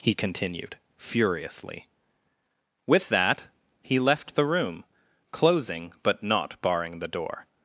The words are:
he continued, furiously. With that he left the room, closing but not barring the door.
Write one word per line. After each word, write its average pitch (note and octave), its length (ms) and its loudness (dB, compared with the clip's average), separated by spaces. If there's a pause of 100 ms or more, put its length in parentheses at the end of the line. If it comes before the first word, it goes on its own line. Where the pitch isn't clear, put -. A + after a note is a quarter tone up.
he A2 120 2
continued, F2+ 640 -6 (200)
furiously. - 880 -4 (1000)
With E3+ 220 4
that G2 400 2 (320)
he C3 160 0
left C3 380 2
the D3 100 4
room, C#3+ 380 -4 (480)
closing F#2+ 600 2 (120)
but - 180 2
not G#2 400 -2
barring E2+ 380 0
the E2+ 80 -6
door. - 380 -6 (180)